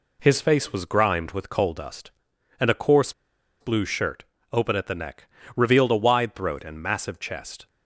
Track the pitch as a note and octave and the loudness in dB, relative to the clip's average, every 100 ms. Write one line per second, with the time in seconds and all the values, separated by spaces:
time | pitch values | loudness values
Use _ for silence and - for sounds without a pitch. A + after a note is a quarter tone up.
0 | _ _ C#3+ C3+ - D3 - G2+ F2 G#2 | _ _ 2 2 2 0 0 -8 -2 2
1 | G#2+ F2 D#2+ F#2+ - - F#2+ D#2+ D2 - | 2 2 -4 -8 -6 -2 -2 -2 -12 -16
2 | - _ _ _ _ _ A#2 - - D3 | -20 _ _ _ _ _ 0 0 4 4
3 | C3+ - _ _ _ _ - A2 F#2+ - | 2 -8 _ _ _ _ -4 -2 -2 -4
4 | F2+ B1+ _ _ _ A#2+ A2+ G2+ - F2 | -6 -6 _ _ _ -4 -2 -4 -6 -8
5 | D#2 - _ _ - - A#2 C3 B2+ A2 | -10 -14 _ _ -12 -2 4 4 4 4
6 | A2+ B2 A#2+ - F#2 C#2+ D#2+ D#2 E2+ A2 | 4 2 0 -4 -6 -6 -10 -10 -6 -6
7 | - F2+ - D2+ - - - _ | -6 -10 -12 -12 -12 -20 -20 _